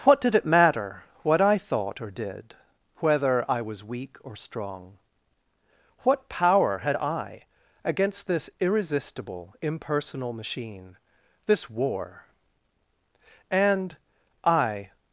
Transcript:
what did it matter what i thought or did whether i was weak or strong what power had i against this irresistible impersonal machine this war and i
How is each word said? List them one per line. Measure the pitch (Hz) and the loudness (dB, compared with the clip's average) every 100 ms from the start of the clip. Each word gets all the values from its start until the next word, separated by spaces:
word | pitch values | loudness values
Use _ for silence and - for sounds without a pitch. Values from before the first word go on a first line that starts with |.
what | - 277 | 6 6
did | 247 | 4
it | 214 - | 2 4
matter | 165 170 117 101 - - _ | 6 6 4 -8 -12 -20 _
what | 156 165 | 0 4
i | 196 208 | 4 2
thought | - 120 98 - | 0 -4 -2 -8
or | 110 | -10
did | 98 101 101 113 - _ _ _ _ | -8 -8 -8 -14 -20 _ _ _ _
whether | 160 151 135 127 - | 0 2 2 0 0
i | 123 | -2
was | 110 101 | -4 -10
weak | 107 120 131 - | -10 -10 -10 -14
or | - | -16
strong | 107 - 120 101 92 92 101 _ _ _ _ _ _ _ _ _ _ | -14 -10 -8 -8 -10 -16 -20 _ _ _ _ _ _ _ _ _ _
what | 254 269 _ | 2 2 _
power | - 175 196 131 98 | 2 4 6 4 0
had | 123 | -2
i | 139 147 160 101 98 _ _ _ _ | -2 -2 -4 -8 -12 _ _ _ _
against | - 165 196 - - | -4 0 0 -2 -4
this | 170 - _ | -4 -4 _
irresistible | 180 214 165 147 - - 101 90 87 _ | 0 0 0 -4 -4 -12 -10 -10 -12 _
impersonal | 156 156 - 147 - 135 127 | -6 -6 -4 -4 -4 -8 -8
machine | 113 107 - 113 98 92 90 _ _ _ _ - | -8 -8 -8 -10 -12 -18 -20 _ _ _ _ -2
this | 208 - | 0 0
war | 110 135 98 90 92 _ _ _ _ _ _ _ _ _ _ _ - _ | -4 -2 -2 -8 -14 _ _ _ _ _ _ _ _ _ _ _ -20 _
and | 190 202 196 185 - _ _ _ _ | 2 2 2 -2 -10 _ _ _ _
i | 170 165 120 104 101 _ _ | 2 2 2 -2 -10 _ _